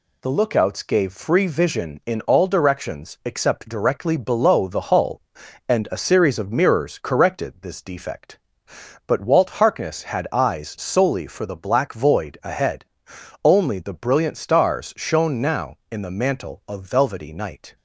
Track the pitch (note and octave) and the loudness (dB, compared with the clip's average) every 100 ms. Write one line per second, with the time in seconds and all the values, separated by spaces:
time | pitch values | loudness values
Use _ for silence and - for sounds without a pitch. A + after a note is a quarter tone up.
0 | _ _ C3 D3+ G#3+ A#2+ G2 - - A2 | _ _ -4 -2 2 2 2 -2 -2 0
1 | F#2+ - - F3+ F#3+ C#3+ E3+ A#2 E2 C#2+ | 0 -6 0 2 2 0 0 0 -6 -10
2 | - A2 - C3+ F#3 F#3 C#3+ C#3 - D2+ | -6 -4 2 2 4 2 2 0 -6 -8
3 | D#2 - B2 - C#3+ A#2+ - A2 A2 C#3 | -12 -10 -10 -2 -2 -2 -6 -2 0 0
4 | E3+ D#3+ A2 A#2 D3+ D3 F#2+ G2 - F3+ | -4 -4 -2 2 4 2 0 -4 2 2
5 | D#2+ - _ - - - - A#2+ G#2 - | 2 -6 _ -20 -20 -16 -2 0 0 -4
6 | - F#3 E3 A#2+ G2+ A#2+ F3 F#2+ C#2+ - | 2 4 4 2 -4 2 2 2 -2 -10
7 | - C3 F3+ F3+ C2+ - F2+ - - F2 | -2 2 2 2 -10 -10 -14 -12 -12 -10
8 | E2+ - - - _ _ _ - - - | -10 -12 -16 -20 _ _ _ -20 -20 -20
9 | - A#2+ G2+ D3 F#3 - G#3+ - F2 - | -2 0 4 4 4 2 2 2 -10 -10
10 | - G2+ F2 B2 B2+ E2 D2+ - - - | -8 -6 -2 0 0 0 -10 -14 -2 2
11 | F#3+ G#2 C#2+ - G2+ E2+ G2 A#2 C#3 A2+ | 2 0 -6 -10 -10 -8 0 0 0 0
12 | C#3 A2+ D#2 - F2+ D2+ C3+ - _ _ | 2 2 -2 -10 -10 -4 -4 -4 _ _
13 | _ - - - D3 G3 E3 F#2+ G2+ F2 | _ -20 -20 0 4 4 2 -4 -6 -8
14 | A#2+ C#3+ E3 - - E3 G#2 C2+ - - | 0 0 0 -6 0 2 2 -2 -8 -12
15 | - D#3+ E3 B2+ C#3 C3+ C#2 D2 _ G#2+ | -2 0 0 -2 -2 -4 -6 -14 _ -8
16 | F#2+ F#2+ C3 C3+ E2 - - G2+ F#2+ B2+ | -6 -4 -2 -4 -8 -14 -12 -12 -2 0
17 | C3+ F#2+ D2+ D#2+ G2+ D2 - _ | 0 -2 -10 -8 -10 -10 -20 _